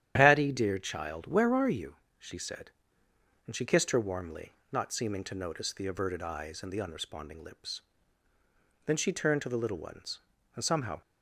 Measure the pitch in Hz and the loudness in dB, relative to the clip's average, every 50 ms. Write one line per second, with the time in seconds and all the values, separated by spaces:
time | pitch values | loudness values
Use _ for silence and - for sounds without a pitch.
0 | _ _ _ - 135 147 147 147 147 139 131 120 113 101 98 98 - - - 80 | _ _ _ 10 10 10 10 8 4 0 2 2 2 2 2 0 -4 -6 -6 -6
1 | 76 78 80 80 - - 160 202 233 240 247 262 269 262 196 113 - 69 - _ | -6 -6 -6 -8 -8 0 2 2 4 4 2 2 2 0 0 -2 -4 -8 -12 _
2 | _ _ _ _ - - - 87 - - - - - - _ _ _ _ _ _ | _ _ _ _ -14 -12 -10 -8 -8 -8 -8 -10 -12 -18 _ _ _ _ _ _
3 | _ _ _ _ _ _ _ _ _ - 110 - 131 - - 170 - - - 123 | _ _ _ _ _ _ _ _ _ -10 -6 -4 2 4 4 4 6 6 2 2
4 | 107 98 92 92 87 82 78 80 82 - _ _ _ _ - 127 104 - - - | 2 2 -4 -4 -6 -8 -8 -10 -12 -14 _ _ _ _ -2 -2 -2 -2 -4 -4
5 | 120 107 101 95 95 - 98 95 92 85 78 - 107 - - - 98 95 87 92 | -2 -2 -2 -4 -6 -6 -6 -6 -6 -6 -6 -6 -8 -8 -6 -4 -6 -6 -2 -2
6 | 98 92 90 82 87 85 82 76 78 78 78 - - 92 92 104 98 85 78 - | -2 -2 -2 -4 -6 -6 -6 -6 -8 -8 -10 -10 -10 -6 -4 -4 -6 -6 -6 -10
7 | - _ - 78 76 73 78 80 78 78 - _ - - - - _ _ _ _ | -10 _ -8 -12 -12 -12 -12 -14 -14 -16 -18 _ -12 -12 -12 -12 _ _ _ _
8 | _ _ _ _ _ _ _ _ _ _ _ _ _ _ _ _ _ - 156 151 | _ _ _ _ _ _ _ _ _ _ _ _ _ _ _ _ _ -2 -2 0
9 | - 202 175 - - 156 151 143 - 127 123 117 117 110 98 80 - - - - | 0 -2 -2 0 2 2 2 2 0 0 0 0 0 0 -2 -4 -6 -10 -12 -14
10 | - - - - _ _ _ _ _ _ _ 123 - - 165 156 123 98 78 - | -12 -12 -12 -12 _ _ _ _ _ _ _ -6 0 0 0 0 0 -4 -6 -8
11 | _ _ _ _ | _ _ _ _